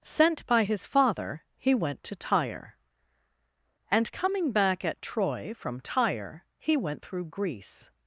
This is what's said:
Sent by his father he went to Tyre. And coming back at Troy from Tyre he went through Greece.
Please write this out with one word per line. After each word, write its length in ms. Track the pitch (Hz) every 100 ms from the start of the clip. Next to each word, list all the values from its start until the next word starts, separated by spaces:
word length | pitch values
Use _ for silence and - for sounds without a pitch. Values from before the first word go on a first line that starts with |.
Sent 420 | - - 320 330 -
by 160 | 233
his 240 | 202 208 -
father 580 | 277 254 165 92 151 _ _
he 180 | 254
went 280 | 254 156 143
to 120 | - 196
Tyre. 600 | - 185 131 90 107 _ _ _ _ _ _ _ _ _ _ _ _
And 220 | 214 226
coming 400 | - 381 392 320
back 320 | 208 196 185
at 180 | 175 -
Troy 520 | - - 180 117 101
from 260 | 113 139 123
Tyre 680 | - - 226 117 98 151 _ _
he 180 | - 311
went 280 | 175 151
through 240 | - 180 170
Greece. 640 | - 196 110 - - - _